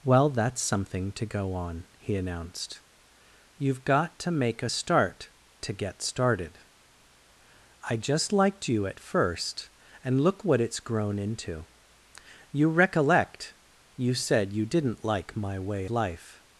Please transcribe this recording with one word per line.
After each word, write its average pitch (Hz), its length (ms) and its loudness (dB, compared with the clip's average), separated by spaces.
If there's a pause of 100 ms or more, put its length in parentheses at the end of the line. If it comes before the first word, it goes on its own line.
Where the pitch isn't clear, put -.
"Well, 135 260 6
that's 123 300 0
something 98 520 -2
to 107 160 -6
go 98 260 -4
on," 87 320 -6 (140)
he - 160 -4
announced. 90 680 -6 (760)
"You've 135 240 -2
got 143 380 2
to 180 100 -2
make 123 320 0
a 120 60 -2
start - 640 0 (300)
to - 140 -8
get 98 280 -8
started. 104 560 0 (1300)
I 117 80 0
just 139 340 -2
liked 196 380 2
you 104 160 2
at 95 120 -6
first, - 680 -2 (340)
and 131 200 0
look 190 200 2
what 135 200 2
it's - 180 -2
grown 104 400 -2
into. 101 460 -6 (840)
You 147 200 2
recollect, 160 880 2 (420)
you 123 160 0
said 104 400 0
you 107 100 0
didn't 131 400 0
like 104 320 -2
my 98 240 -4
way 98 280 -4
life. 104 540 -4 (180)